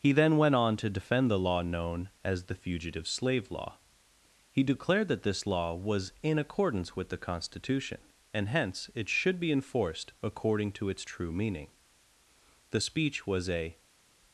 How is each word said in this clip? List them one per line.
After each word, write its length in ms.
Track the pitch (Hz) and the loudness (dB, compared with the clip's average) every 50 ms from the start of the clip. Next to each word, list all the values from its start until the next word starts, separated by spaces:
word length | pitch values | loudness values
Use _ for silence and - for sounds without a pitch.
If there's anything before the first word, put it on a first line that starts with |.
He 120 | - 139 139 | 4 6 6
then 240 | 147 156 160 156 | 8 6 8 8
went 180 | 151 151 147 139 | 6 6 6 6
on 220 | 123 117 113 110 | 6 6 4 2
to 120 | 107 - 110 | 2 0 -2
defend 400 | 95 98 - - 120 127 135 123 | -2 -4 -2 0 2 2 4 4
the 80 | 104 | 4
law 240 | 95 92 90 90 87 | 4 4 2 2 2
known 480 | 87 87 85 85 85 85 85 87 90 95 _ _ - | 0 0 -2 -2 -2 -2 -4 -4 -6 -8 _ _ -4
as 220 | 98 95 90 90 | -2 -2 -2 -4
the 100 | - 92 | -8 -10
Fugitive 520 | - - 92 87 85 82 85 76 85 82 | -8 -4 -4 -4 -4 -4 -6 -8 -6 -6
Slave 440 | - - - 123 127 131 123 104 - | -6 -6 -2 -2 0 0 0 -2 -4
Law. 260 | 85 - - - - _ _ _ _ _ _ _ _ _ _ _ _ _ _ _ | -8 -8 -8 -8 -12 _ _ _ _ _ _ _ _ _ _ _ _ _ _ _
He 140 | _ 135 135 | _ 0 2
declared 460 | 131 131 - - - 180 208 220 170 | 2 0 -2 0 0 2 2 2 0
that 120 | 127 92 | -2 0
this 260 | - 104 95 - - | 0 -2 -2 0 -2
law 280 | 104 95 87 85 85 85 | 0 0 0 0 -2 -4
was 400 | 87 95 107 104 101 95 92 - - | -4 -2 0 0 0 -2 -6 -12 -4
in 160 | - 156 156 | -2 0 0
accordance 580 | 151 143 - - - 202 175 117 95 87 - - | 0 -2 -2 -2 0 0 0 0 -2 -4 -4 -6
with 140 | 95 90 - | -8 -6 -6
the 80 | - | -8
Constitution, 800 | 85 - - 87 85 - - - - - - 131 139 - - - - - - _ _ _ _ | -8 -6 -6 -6 -6 -6 -10 -12 -10 -4 -2 -2 -2 -2 -6 -10 -12 -14 -20 _ _ _ _
and 160 | - 110 101 | -4 -4 -2
hence 420 | 104 127 - 131 98 90 - - - - | 0 0 0 0 -2 -4 -8 -12 -10 -8
it 160 | 120 107 - | -8 -4 -2
should 320 | 117 - - 185 185 175 | -2 0 2 0 0 0
be 100 | 175 160 | 0 2
enforced 640 | 147 135 135 - - 127 101 82 78 - - - - _ | 2 0 0 0 0 0 0 0 -2 -6 -12 -14 -12 _
according 500 | - 107 - - - 110 107 104 104 104 | -6 -6 -6 0 0 2 2 2 0 -2
to 160 | 98 - 107 | -4 -4 -4
its 160 | 98 92 - - | -4 -4 -4 -8
true 300 | - - - 87 85 82 | -14 -8 -6 -6 -4 -2
meaning. 380 | 92 110 110 92 76 73 - _ _ _ _ _ _ _ _ _ _ _ _ _ _ _ _ _ _ _ _ | -2 -2 -2 -4 -6 -8 -14 _ _ _ _ _ _ _ _ _ _ _ _ _ _ _ _ _ _ _ _
The 100 | - 110 | -2 -2
speech 480 | - - - 156 160 143 143 - - | -2 -2 -2 0 -2 0 -2 -4 -2
was 240 | 101 98 92 90 92 | -2 -2 0 0 0
a 280 | 87 85 80 82 - _ _ _ _ _ _ _ _ _ _ _ | -2 -2 -2 -4 -8 _ _ _ _ _ _ _ _ _ _ _